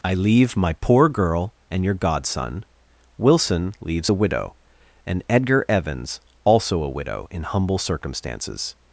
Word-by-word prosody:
I 95 0 0
leave 115 +6 +4
my 90 -4 +1
poor 125 - +5
girl 90 - -1 0.2
and 95 0 -2
your 100 - +1
godson, 70 -8 -3 0.5
Wilson 100 - +3
leaves 80 0 -3
a - - +4
widow, 105 +1 -1 0.5
and 90 0 -4
Edgar 130 +3 +3
Evans 75 - -2 0.2
also 105 -5 +4
a 70 - -4
widow 65 - -8
in 85 - -8
humble 95 +3 -1
circumstances. 95 - -6
95 Hz, 140 wpm, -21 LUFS, 85-110 Hz, 0.5 s, poor